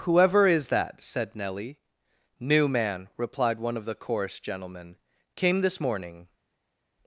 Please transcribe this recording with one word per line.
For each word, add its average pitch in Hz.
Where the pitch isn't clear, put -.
"Whoever 185
is 165
that?" 98
said -
Nelly. 104
"New 147
man," 104
replied 117
one 117
of 107
the 110
chorus 104
gentlemen. 92
"Came 185
this 185
morning." 90